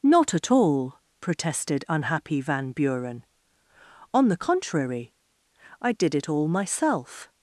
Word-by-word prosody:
"Not 310 - +6
at 165 +4 -1
all," 145 - +3 0.2
protested 160 -4 -2
unhappy 155 -2 -1
Van 135 -2 -3
Buren. 125 -4 -3 0.9
"On 260 -2 +6
the 180 - +1
contrary, 140 - -2 0.7
I 245 0 +1
did 175 -8 0
it 145 +2 -2
all 150 0 +1
myself. 200 - -1
155 Hz, 120 wpm, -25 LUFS, 135-200 Hz, 0.9 s, Not